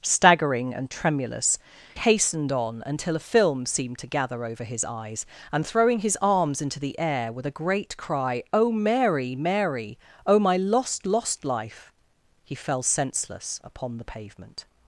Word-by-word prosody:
Staggering 145 -9 +6
and 130 +2 -7
tremulous 140 -2 +1 0.3
hastened 170 -10 +3
on 115 -3 -3
until 150 +4 -3
a 160 - -3
film 155 - +3
seemed 125 0 -2
to - - -11
gather 120 -2 -3
over 115 +1 -8
his 115 -1 -2
eyes, 110 -1 -7 0.3
and 150 +1 0
throwing 230 +2 +3
his 215 -2 +1
arms 180 -8 +2
into 145 0 -5
the 140 +1 -6
air 140 -8 -1
with 130 +4 -9
a 140 - -6
great 190 +5 -2
cry, 130 -6 -3
"Oh, 225 +2 +4
Mary, 215 - +1
Mary! 150 - -1 0.3
Oh, 205 +2 +7
my 185 -2 +4
lost, 215 +4 0
lost 220 -5 0
life!" 115 -5 -6 0.5
he - - -10
fell 130 -1 -3
senseless 135 +2 -1
upon 120 -3 -10
the 120 - -13
pavement. 105 -2 -14
145 Hz, 155 wpm, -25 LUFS, 125-190 Hz, 0.5 s, Oh